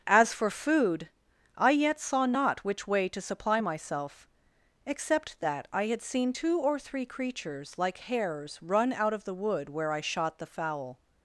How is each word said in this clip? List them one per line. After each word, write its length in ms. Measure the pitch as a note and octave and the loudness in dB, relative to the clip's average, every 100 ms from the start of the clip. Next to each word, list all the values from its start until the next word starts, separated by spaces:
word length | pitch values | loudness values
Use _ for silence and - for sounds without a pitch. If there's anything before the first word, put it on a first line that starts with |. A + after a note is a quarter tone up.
| - | 8
As 260 | G#3 A3+ | 6 6
for 160 | - G#3+ | 2 -2
food, 600 | - C#4+ D#4 A3 D#3+ D#3+ _ _ _ _ - | -2 2 4 4 0 -6 _ _ _ _ 2
I 140 | A#3 | 4
yet 280 | D4 D4 D4+ | 6 2 0
saw 260 | - C4 | 0 2
not 380 | B3+ C4 C4 B2+ | 2 2 2 0
which 220 | G3 G3+ - | -2 -4 0
way 200 | G3+ F#3 | 0 0
to 120 | G3 | -4
supply 400 | - F#3+ G#3+ A3 | -8 -4 0 2
myself, 680 | G3+ D#3 - D3 C#3+ - - _ _ _ _ _ - | 0 -4 -4 -4 -4 -12 -20 _ _ _ _ _ -8
except 540 | D4 - D#4 - - | -8 0 0 0 -4
that 280 | D#3+ C#3+ - | -2 -2 -4
I 160 | F#3+ G#3+ | -2 -2
had 140 | A3+ | -2
seen 320 | - C4 B3+ | -2 0 0
two 300 | B3 E4 E4+ | 0 0 2
or 180 | C#4 D4 | 2 -2
three 280 | - C4+ B3 | -6 -8 -6
creatures 720 | - B3+ - E3+ C#3 D3 - | -4 -6 -4 -8 -10 -10 -2
like 200 | F3+ - | -2 -2
hares 640 | - A#3+ G3 D3+ D3 - | -4 -2 0 -4 -8 -14
run 300 | E3 G#3 B3 | 0 2 2
out 220 | B3 G#3+ | 0 0
of 100 | G#3+ | -2
the 100 | G3+ | -6
wood 360 | F#3 G#3+ F3 C#3+ | -4 -2 -2 -2
where 220 | D3 D#3 | -2 -2
I 100 | D3+ | -2
shot 360 | - - D#3+ - | -2 -2 -2 -4
the 80 | E3 | -12
fowl. 540 | - D#3+ D3+ B2+ C3 _ _ | -6 -4 -4 -8 -12 _ _